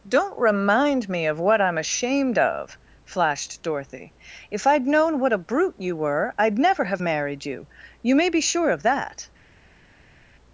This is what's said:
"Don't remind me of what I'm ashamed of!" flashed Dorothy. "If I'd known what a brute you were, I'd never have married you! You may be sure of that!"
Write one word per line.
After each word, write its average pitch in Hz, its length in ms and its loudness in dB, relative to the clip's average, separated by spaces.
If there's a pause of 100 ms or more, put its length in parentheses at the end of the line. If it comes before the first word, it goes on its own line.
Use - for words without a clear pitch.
"Don't 311 320 0
remind 220 680 2
me 170 180 -2
of 151 120 -2
what 202 220 2
I'm 180 160 0
ashamed 247 640 -2
of!" 73 360 -2 (300)
flashed - 560 -2
Dorothy. 143 520 -8 (360)
"If 202 160 -8
I'd 269 220 4
known 302 320 2
what 254 120 2
a 214 60 2
brute 269 400 -2
you 180 180 -6
were, 156 440 -2
I'd 214 180 2
never 311 280 2
have 180 180 -4
married 147 440 -2
you! 127 220 -8 (340)
You 247 140 2
may 339 160 4
be 330 100 0
sure 330 300 0
of 156 140 -2
that!" 226 440 -2 (1300)